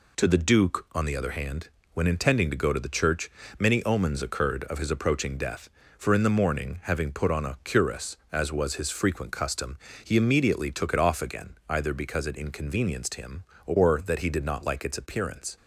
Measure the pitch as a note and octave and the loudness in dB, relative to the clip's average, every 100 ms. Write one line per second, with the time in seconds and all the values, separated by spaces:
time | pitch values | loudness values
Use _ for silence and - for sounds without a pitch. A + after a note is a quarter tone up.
0 | _ - F#2+ F2 D#2+ A#2 F#2 - - E2+ | _ 0 4 4 6 6 6 0 -6 -4
1 | D2+ C#2 C2 - C#2 D2 - _ _ - | -2 -2 -4 -6 -6 -6 -10 _ _ 0
2 | E2+ F2 - C3+ D#2 C#2 D2 C#2+ C2 - | 2 4 2 2 2 0 0 0 -4 0
3 | D#2+ D#2 - - - - G#2+ A#2 G#2 A2 | 2 2 -6 -14 -20 0 2 2 2 2
4 | E2+ C#2 C2+ - C#2+ C2 - C#2+ D2 D2+ | 2 0 -4 -2 -2 -2 -6 -4 -2 0
5 | E2+ C#2+ C#2 C2+ C2 A1+ - _ - _ | 0 0 -2 -4 -6 -8 -16 _ -20 _
6 | - G#2 G#2+ G#2+ F#2 C#2+ C2 D#2+ - E2 | 2 4 4 4 4 2 -4 -8 -4 -2
7 | D2+ - F#2 D#2 C#2+ C2 - A#2 D2 A#1 | -2 0 0 0 -2 -8 0 2 2 -2
8 | - - _ D2+ D2 D2+ C#2+ - D2+ - | -10 -12 _ -4 -2 -2 -2 -4 -6 0
9 | G2+ - A#1 - C#2 - B1+ C2+ - - | 0 0 -8 -4 -4 -4 -6 -10 -16 -20
10 | - A2 A#2 C#3+ B2 - D2+ - E2 F2+ | 2 4 4 4 4 2 -2 -4 -2 4
11 | E2+ E2+ C2 - - - - D#2 D2+ C#2 | 4 2 -4 -8 -12 -16 -4 -2 0 -4
12 | D2 D#2+ D2 - D2 - D2 G2+ A2+ C2 | -4 -4 -4 -6 -8 -6 -4 -2 -2 -2
13 | B1 - B1 C#2+ - - - F2+ F2 D2+ | -4 -6 -10 -14 -14 -16 0 6 6 4
14 | F#2 D#2+ E2+ D2+ C#2+ D2 D2 D2 - - | 0 -2 0 0 -2 -4 -4 -4 -6 -6
15 | - A2+ F2+ - - - | -6 -4 -4 -6 -14 -14